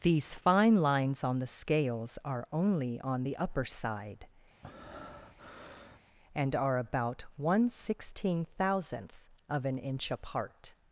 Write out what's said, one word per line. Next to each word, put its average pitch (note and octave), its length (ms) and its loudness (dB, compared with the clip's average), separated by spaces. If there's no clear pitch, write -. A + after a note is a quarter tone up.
These E3 300 6
fine G#3 440 6
lines C#3 460 2
on B2+ 140 0
the B2+ 100 -2
scales B2 760 0
are B2+ 260 -4
only D#3 500 0
on B2+ 240 -2
the C3+ 120 -2
upper C#3 300 -2
side, G#2+ 600 -6
and C#3 200 0
are C3+ 220 2
about B2 480 -2
one F#3 320 4
sixteen - 800 -2
thousandth F#3+ 560 -2
of C#3+ 160 -2
an C3 140 0
inch C3+ 320 -4
apart. - 640 -6